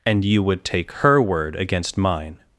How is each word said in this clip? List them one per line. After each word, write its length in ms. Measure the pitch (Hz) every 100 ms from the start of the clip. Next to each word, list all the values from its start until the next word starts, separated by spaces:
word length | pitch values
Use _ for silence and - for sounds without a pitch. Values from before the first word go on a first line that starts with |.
"And 200 | 117 104
you 180 | 98 104
would 200 | 98 92
take 280 | - 92 85
her 300 | - 143 143
word 340 | 107 85 78 76
against 400 | 95 90 85 -
mine?" 440 | 95 82 78 - _